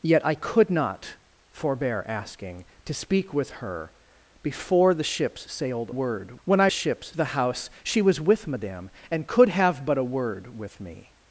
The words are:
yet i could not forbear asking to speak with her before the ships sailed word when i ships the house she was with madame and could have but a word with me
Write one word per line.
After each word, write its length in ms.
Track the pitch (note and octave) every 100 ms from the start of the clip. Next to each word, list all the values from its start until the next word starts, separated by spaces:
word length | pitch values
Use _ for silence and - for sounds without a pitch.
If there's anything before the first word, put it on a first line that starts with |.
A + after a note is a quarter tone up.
yet 240 | D#3+ D#3+
i 100 | D3
could 340 | D3+ - A3+ G#3
not 460 | E3+ A#2+ F#2+ - - _ _ _
forbear 520 | - D#3 C3 C3 G#2+ G#2
asking 580 | A2 G2 - F#2+ F2+ F2+ _
to 80 | -
speak 400 | D3 - G3 F#3+
with 180 | C#3+ C3+
her 400 | - A2 E2+ D#2+ _ _ _ _ _
before 520 | D3+ - - F3+ F#3
the 100 | E3
ships 480 | D3 - C3 - -
sailed 400 | - C3 A#2+ A2+
word 520 | B2+ B2+ A2+ F#2 B2
when 160 | - G3
i 80 | G3
ships 480 | - D#3+ A#2+ - D#3
the 80 |
house 460 | C#3+ C#3 B2+ A#2+ - -
she 180 | - A#3
was 200 | G3 C#3+
with 260 | D#3 A3 -
madame 440 | B2+ G2+ F#2 F#2 - -
and 160 | D#3+ D3+
could 220 | - B3
have 360 | F3 F#3 C#3
but 140 | C#3 C#3
a 60 |
word 520 | B2 C3 A#2+ F#2+ F#2 G#2+
with 240 | G#2 -
me 320 | F#2 E2 - _ _